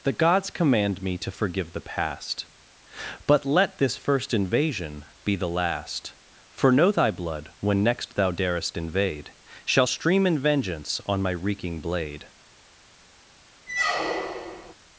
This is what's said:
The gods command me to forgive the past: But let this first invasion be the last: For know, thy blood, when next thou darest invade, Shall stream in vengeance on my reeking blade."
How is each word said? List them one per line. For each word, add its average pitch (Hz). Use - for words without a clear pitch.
The 135
gods 175
command 104
me 92
to -
forgive 87
the 85
past: -
But 147
let 165
this 131
first 135
invasion 98
be 101
the 87
last: 85
For 131
know, 156
thy 143
blood, 82
when 101
next -
thou 95
darest 87
invade, 82
Shall 127
stream 190
in 165
vengeance 127
on 98
my 95
reeking 87
blade." 80